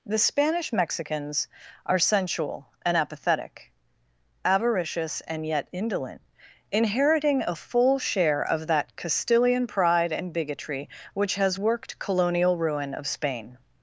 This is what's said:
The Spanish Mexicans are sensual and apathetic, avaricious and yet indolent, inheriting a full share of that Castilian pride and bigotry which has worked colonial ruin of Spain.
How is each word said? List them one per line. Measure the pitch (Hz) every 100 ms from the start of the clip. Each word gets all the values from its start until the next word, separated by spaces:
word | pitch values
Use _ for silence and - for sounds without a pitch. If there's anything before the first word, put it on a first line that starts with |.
The | - 214
Spanish | - - 302 339 320
Mexicans | 214 165 - 151 156 147 151 - - - -
are | - 185
sensual | - 202 185 - 147 98 - _
and | 175 170
apathetic, | 151 147 - 160 - - - _ _ _ _ _ _ _
avaricious | 180 196 233 208 165 170 160 -
and | - 160
yet | 156 156 -
indolent, | 180 220 185 127 82 _ _ - - _
inheriting | 214 226 214 285 311 294 269
a | 196
full | 170 - 240 247 269
share | - 202 165 147
of | - 160
that | 156 156 -
Castilian | - - - - 233 247 247 247
pride | - 170 170 170
and | 156 180
bigotry | 165 147 143 - 135 147 - -
which | - 202
has | 196 196 190
worked | 214 233 - -
colonial | - 185 175 175 180 175
ruin | 165 147 139
of | - 143
Spain. | - 147 123 110 127 _ _